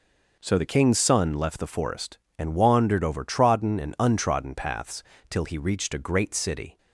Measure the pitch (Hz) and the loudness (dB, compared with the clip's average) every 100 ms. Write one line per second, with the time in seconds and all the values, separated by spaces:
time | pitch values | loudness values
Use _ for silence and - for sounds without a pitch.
0 | _ _ _ _ - 95 80 139 135 110 | _ _ _ _ 0 0 2 4 4 4
1 | - 123 82 73 78 - 82 - 69 50 | 4 4 4 0 -4 -4 -6 -4 -4 -6
2 | - - _ - 80 80 113 120 113 101 | -12 -16 _ -8 -4 2 4 4 4 2
3 | 82 71 65 - 123 113 107 104 73 - | 0 -4 -6 2 4 4 0 -2 -4 0
4 | 120 110 - 69 67 65 73 57 - - | 2 2 0 -2 -4 -8 -6 -6 -10 -14
5 | _ - _ 92 78 80 78 101 - 73 | _ -20 _ -4 -4 -4 -4 -4 -4 -8
6 | 67 90 107 - - 76 - _ _ | -2 -2 0 -4 -4 -6 -10 _ _